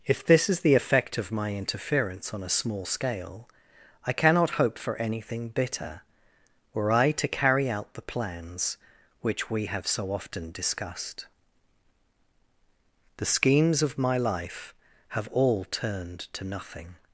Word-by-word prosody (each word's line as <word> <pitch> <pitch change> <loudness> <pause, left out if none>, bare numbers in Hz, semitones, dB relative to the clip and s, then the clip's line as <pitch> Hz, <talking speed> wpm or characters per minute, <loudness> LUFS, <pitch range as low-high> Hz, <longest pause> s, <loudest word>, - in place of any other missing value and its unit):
If 135 - 0
this 165 +3 +7
is 180 -3 +1
the 150 -5 +7
effect 130 -1 +3
of 110 -4 -4
my 105 -2 -3
interference 100 +1 -2
on 105 -3 -7
a 90 - -9
small 100 0 0
scale, 115 +1 -4 0.6
I 125 - 0
cannot 160 +3 +5
hope 115 - +1
for - - -4
anything 115 +1 -5
bitter 125 +2 -4 0.7
were 105 0 0
I 125 +6 +6
to - - -1
carry 135 -1 +3
out 105 -3 -5
the - - -10
plans 90 -5 -4 0.4
which - - -2
we 110 -1 -2
have 100 -2 -5
so 95 -2 0
often 85 -4 -6
discussed. - - -4 1.9
The - - -5
schemes 150 +3 +5
of 150 -4 0
my 130 -1 +1
life 100 -8 -4 0.3
have 110 -1 -5
all 125 -6 +2
turned 90 -3 -5
to - - -7
nothing. 90 -3 -10
115 Hz, 145 wpm, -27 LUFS, 95-130 Hz, 1.9 s, this